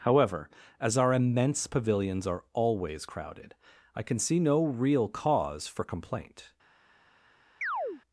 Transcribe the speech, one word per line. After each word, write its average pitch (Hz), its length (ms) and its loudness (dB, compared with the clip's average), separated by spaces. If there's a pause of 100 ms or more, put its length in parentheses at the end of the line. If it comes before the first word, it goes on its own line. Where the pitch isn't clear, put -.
However, 113 480 4 (300)
as 120 180 0
our 127 160 4
immense 127 540 2
pavilions 101 600 0
are 90 280 -4
always 92 520 -2
crowded, - 520 -12 (400)
I 110 80 -6
can 117 160 -2
see 160 200 0
no 156 240 4
real 131 460 2
cause 76 580 -2
for - 160 -6
complaint. - 680 -10 (1600)